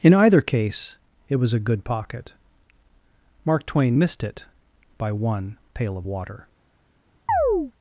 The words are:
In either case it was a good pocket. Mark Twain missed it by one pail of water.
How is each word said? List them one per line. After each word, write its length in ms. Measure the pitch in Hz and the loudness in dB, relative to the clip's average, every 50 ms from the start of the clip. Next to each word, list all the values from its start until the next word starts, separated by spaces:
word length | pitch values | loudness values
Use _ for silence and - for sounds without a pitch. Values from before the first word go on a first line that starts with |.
| - | 8
In 120 | 160 185 | 8 6
either 260 | 196 208 226 196 156 | 8 6 6 6 4
case 540 | - - - 117 107 104 - - - - - _ _ _ _ _ _ _ | 2 2 -2 -2 -2 -2 -4 -8 -10 -12 -16 _ _ _ _ _ _ _
it 60 | 139 | -2
was 180 | 127 123 113 117 | 0 0 0 0
a 60 | 113 | -2
good 240 | 104 117 117 101 - | 0 -2 -2 -2 -4
pocket. 500 | - 120 110 107 - - 120 - - _ _ _ _ _ _ _ _ _ _ _ _ _ _ _ _ _ _ _ _ _ _ _ | -6 -8 -8 -8 -10 -14 -16 -16 -18 _ _ _ _ _ _ _ _ _ _ _ _ _ _ _ _ _ _ _ _ _ _ _
Mark 220 | 156 160 156 - | 0 0 0 -2
Twain 320 | - - 151 135 123 120 | -2 0 0 2 2 2
missed 260 | 139 175 170 - _ 117 | 2 2 0 -2 _ -10
it 220 | 104 - - - _ _ _ _ _ _ _ _ _ _ | -10 -10 -14 -20 _ _ _ _ _ _ _ _ _ _
by 140 | _ 110 107 | _ -6 -6
one 440 | 104 104 110 117 110 101 95 98 107 _ _ _ _ | -4 -4 -2 -4 -4 -4 -6 -10 -12 _ _ _ _
pail 240 | - 123 101 95 | -6 -6 -6 -6
of 100 | 92 90 | -8 -8
water. 420 | 98 98 95 92 107 101 - - _ _ _ _ _ _ _ _ _ _ _ _ _ _ _ _ - 855 719 605 508 427 359 294 254 _ _ | -8 -8 -8 -10 -12 -14 -18 -20 _ _ _ _ _ _ _ _ _ _ _ _ _ _ _ _ -2 0 0 2 2 0 0 -2 -6 _ _